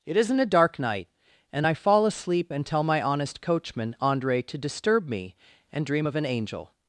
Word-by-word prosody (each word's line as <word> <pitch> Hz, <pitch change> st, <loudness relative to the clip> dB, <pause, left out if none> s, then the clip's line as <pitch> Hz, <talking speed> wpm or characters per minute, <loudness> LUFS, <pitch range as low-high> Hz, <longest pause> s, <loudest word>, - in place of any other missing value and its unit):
It -, -, -3 dB
isn't 240 Hz, +4 st, +4 dB
a 265 Hz, -, +4 dB
dark 170 Hz, -, +4 dB
night, 105 Hz, -, -3 dB, 0.5 s
and 145 Hz, +3 st, +1 dB
I 160 Hz, -, +4 dB
fall 205 Hz, +7 st, +5 dB
asleep 175 Hz, -6 st, -1 dB
and 140 Hz, +1 st, -4 dB
tell 155 Hz, 0 st, 0 dB
my 155 Hz, -1 st, +2 dB
honest 140 Hz, 0 st, -2 dB
coachman, 125 Hz, -9 st, -3 dB
Andre, 130 Hz, -2 st, +1 dB
to 155 Hz, -, -10 dB
disturb 160 Hz, -, 0 dB
me, 95 Hz, -5 st, -7 dB, 0.4 s
and 150 Hz, +2 st, -3 dB
dream 150 Hz, +2 st, 0 dB
of 150 Hz, -, -2 dB
an 155 Hz, -1 st, -1 dB
angel. 115 Hz, -6 st, -5 dB
150 Hz, 200 wpm, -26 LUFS, 130-170 Hz, 0.5 s, fall